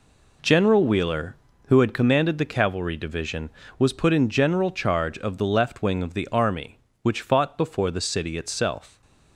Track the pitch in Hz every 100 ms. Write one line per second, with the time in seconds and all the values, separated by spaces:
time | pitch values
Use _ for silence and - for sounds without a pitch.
0 | _ _ _ _ - 156 208 214 143 101
1 | 85 80 82 - _ _ - 131 120 110
2 | 123 139 160 151 143 123 104 92 87 82
3 | 82 82 80 82 78 - - - 131 -
4 | 165 160 120 131 143 180 185 185 104 85
5 | 80 - 107 92 101 107 120 - 104 92
6 | 87 90 87 117 110 87 - _ _ _
7 | 117 113 - 135 143 - 147 - 92 87
8 | - 95 82 80 - - 107 64 - _
9 | _ _ _